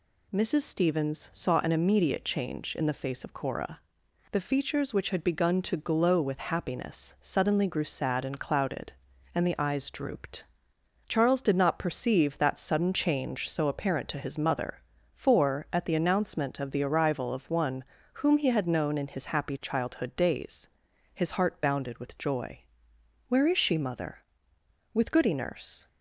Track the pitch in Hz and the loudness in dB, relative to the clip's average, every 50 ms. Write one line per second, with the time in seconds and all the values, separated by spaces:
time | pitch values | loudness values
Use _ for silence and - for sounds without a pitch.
0 | _ _ _ _ _ _ - 190 226 - - 294 277 - - - 180 160 143 156 | _ _ _ _ _ _ 0 0 2 2 2 2 2 0 0 2 2 2 2 2
1 | 151 151 156 - - - - - - 190 170 - - 160 165 160 170 185 214 214 | 0 0 -2 -4 -8 -10 -4 -2 2 2 2 2 4 2 2 4 4 4 4 4
2 | 175 143 - - - - - - 123 127 65 - - - - - 156 151 - - | 4 2 0 -2 -4 -4 -4 -4 -4 -4 -6 -8 -8 -8 -4 -2 0 -2 -2 -2
3 | - 135 127 - - - _ - - 135 120 - 67 - 156 - _ _ _ _ | -4 -6 -6 -6 -8 -10 _ -6 -6 -4 -4 -4 -6 -6 -8 -16 _ _ _ _
4 | _ _ _ _ _ _ - 202 - - 262 269 269 - - 294 285 - - 196 | _ _ _ _ _ _ -4 -4 0 2 0 0 0 0 0 0 0 0 0 -2
5 | 185 - 202 170 - 180 160 - 170 170 180 185 180 - 175 156 - - 160 160 | 0 0 -4 0 0 -2 0 2 2 2 2 2 0 -2 -4 -4 -2 0 2 4
6 | 170 175 180 175 143 135 131 - - - 165 170 - - 127 127 - - - - | 4 4 4 4 2 0 -4 -6 -6 -4 -4 -4 -4 -4 -8 -6 -8 -10 -10 -12
7 | - - - _ - - - 202 185 202 208 202 202 180 - 151 151 - - - | -12 -14 -16 _ -8 -2 0 2 4 4 4 2 2 2 0 -2 -2 -2 -2 -2
8 | 147 131 123 127 135 135 127 - - - 156 139 139 131 - - - - - _ | -2 0 0 -2 -2 -4 -8 -8 -4 -2 0 0 0 -2 -4 -8 -10 -12 -16 _
9 | _ _ _ _ _ _ - 175 175 180 - - 147 143 143 143 - - - - | _ _ _ _ _ _ -2 0 0 0 0 0 -2 -2 -2 -2 -4 -6 -8 -8
10 | - - - - - - - - - _ _ _ _ _ _ _ _ _ _ _ | -8 -8 -8 -10 -12 -10 -10 -12 -12 _ _ _ _ _ _ _ _ _ _ _
11 | _ _ - 220 226 247 269 254 - 233 190 180 185 170 - - - 180 - - | _ _ 2 4 4 4 4 4 2 2 4 4 4 2 2 0 -4 -2 -2 0
12 | - 240 226 180 151 143 - - 147 147 - - - - 160 156 170 185 185 - | 2 4 4 4 4 2 2 2 0 0 2 2 0 2 2 2 2 0 0 0
13 | - 175 147 135 131 127 131 - - - - - 156 143 135 - - 202 175 135 | 0 0 0 0 -2 -6 -6 -6 -4 -4 -2 0 0 -2 -2 -2 -2 0 0 0
14 | 123 - - 139 131 131 139 151 151 160 151 - - - - - _ _ _ _ | -2 -4 -8 -6 -6 -6 -4 0 0 0 0 0 -4 -8 -8 -14 _ _ _ _
15 | _ _ _ - - 269 247 185 143 139 135 143 - - - 175 - - 160 156 | _ _ _ 0 4 4 6 6 6 2 0 -2 -4 -2 -4 -2 0 0 0 2
16 | 165 175 185 208 214 - - - 143 131 - - 139 139 135 139 143 139 151 160 | 2 2 2 2 0 -2 -2 -2 -2 -4 -4 -6 -6 -4 -2 -2 0 0 2 2
17 | 160 156 151 139 127 123 123 135 - - 165 170 160 135 131 131 127 - - - | 2 2 2 0 -2 -4 -4 -6 -4 -2 -2 0 0 0 -2 -6 -10 -14 -20 -20
18 | _ _ _ - - 294 294 294 294 262 233 220 180 170 165 160 151 147 151 147 | _ _ _ 0 2 4 4 4 4 4 2 2 2 2 2 2 2 0 0 -2
19 | 143 139 - 135 - - - 151 143 - 139 - - - - 135 123 123 - - | -2 -4 -6 -8 -6 -2 -2 -2 -2 -2 -8 -8 -6 -4 -2 -2 -2 -4 -6 -8
20 | 127 120 - - 180 175 147 - - - - - - _ _ _ _ _ _ _ | -8 -6 0 0 2 2 2 -2 -6 -10 -10 -12 -12 _ _ _ _ _ _ _
21 | _ _ _ - 180 - - - 185 180 - - - 143 139 139 131 123 117 - | _ _ _ -2 -2 -2 0 0 -2 -2 0 -2 -2 0 0 0 -4 -6 -8 -10
22 | 123 - - - - 147 139 123 - - - - _ _ _ _ _ _ _ _ | -12 -14 -12 -6 -4 -2 -2 -2 -4 -8 -12 -16 _ _ _ _ _ _ _ _
23 | _ _ _ _ _ _ 247 262 285 320 370 - - - 175 160 143 131 120 - | _ _ _ _ _ _ 0 2 2 2 2 2 2 2 0 0 0 -4 -4 -6
24 | 92 - - - _ _ _ _ _ _ _ _ _ _ _ _ _ _ _ 220 | -8 -8 -8 -14 _ _ _ _ _ _ _ _ _ _ _ _ _ _ _ 0
25 | 233 - - 320 320 214 151 135 120 - - - - - - - - _ _ _ | 0 4 2 2 4 4 0 0 -4 -6 -8 -8 -8 -8 -8 -10 -14 _ _ _